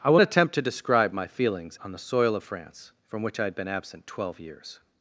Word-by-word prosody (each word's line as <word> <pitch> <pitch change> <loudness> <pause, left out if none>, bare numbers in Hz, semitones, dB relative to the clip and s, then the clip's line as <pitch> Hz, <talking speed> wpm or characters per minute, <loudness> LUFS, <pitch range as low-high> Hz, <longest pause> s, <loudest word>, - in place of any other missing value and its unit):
I - - +3
will 160 - +9
attempt 175 -5 +5
to 145 - +2
describe 120 -4 +2
my 95 -2 -5
feelings 95 -10 -3
on 100 - -12
the 95 - -13
soil 120 +3 +1
of 100 - -7
France, - - -13
from 110 - -9
which 110 -1 -5
I - - +1
had 95 -3 -5
been 95 - -7
absent 95 -1 -8
twelve - - -7
years. 80 -1 -15
105 Hz, 240 wpm, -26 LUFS, 95-125 Hz, -, will